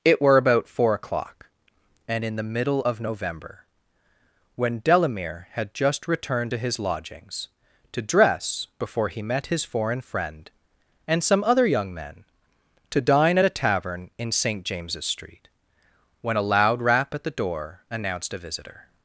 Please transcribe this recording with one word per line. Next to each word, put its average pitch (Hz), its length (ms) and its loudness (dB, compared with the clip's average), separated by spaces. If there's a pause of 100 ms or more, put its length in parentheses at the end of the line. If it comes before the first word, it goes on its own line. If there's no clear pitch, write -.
It 165 180 6
were 139 160 8
about 123 300 4
four 113 280 2
o'clock, - 520 -8 (600)
and 113 160 -4
in 110 120 -4
the 110 140 -4
middle 131 340 0
of 113 180 -2
November, 95 640 -8 (920)
when 120 240 -2
Delamere 110 720 2
had 107 220 -6
just - 340 0
returned 123 460 -2
to 120 60 -2
his 117 200 -4
lodgings, 80 720 -6 (460)
to 120 80 -4
dress 117 680 2 (100)
before 110 300 -2
he 107 160 -8
met 123 240 -4
his 165 160 -2
foreign 117 380 -2
friend, 78 500 -8 (560)
and 165 160 0
some 202 200 2
other 247 220 4
young 104 280 0
men, 76 320 -14 (680)
to 139 100 2
dine 151 380 4
at 185 60 6
a 190 60 4
tavern 90 680 -2
in 117 140 -4
Saint 104 320 -2
James's 85 420 -8
street, - 420 -10 (720)
when 113 160 -2
a 104 60 2
loud 104 400 4
rap 120 320 2
at 147 100 -8
the 160 60 -2
door 85 500 -4 (100)
announced 98 440 -6
a 98 40 -8
visitor. - 500 -12 (160)